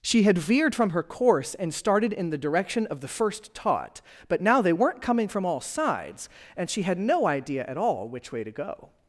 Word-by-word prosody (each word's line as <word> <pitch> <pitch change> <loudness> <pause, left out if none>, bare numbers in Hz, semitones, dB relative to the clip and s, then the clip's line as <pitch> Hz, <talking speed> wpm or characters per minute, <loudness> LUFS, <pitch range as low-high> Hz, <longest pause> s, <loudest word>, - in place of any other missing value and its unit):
She 230 -3 +4
had 205 -2 +6
veered 250 - +3
from 230 -5 +2
her 170 -1 -1
course 250 +9 +2
and 175 -5 -5
started 210 +7 +2
in 185 -6 -4
the 150 - -2
direction 180 - -1
of 140 - -8
the 135 - -10
first 215 - -3
taught, - - -2 0.3
but - - 0
now 240 +7 +6
they 175 -6 +4
weren't 255 - +2
coming 235 -3 +1
from 195 -1 -3
all 175 - -1
sides 310 -1 -4 0.3
and 180 -3 -5
she 205 - -1
had 185 -1 0
no 300 - +2
idea 135 -2 -2
at 130 - -9
all - - -1
which 125 +1 -12
way 115 - -5
to 110 - -12
go. 105 - -10
195 Hz, 225 wpm, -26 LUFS, 160-230 Hz, 0.3 s, had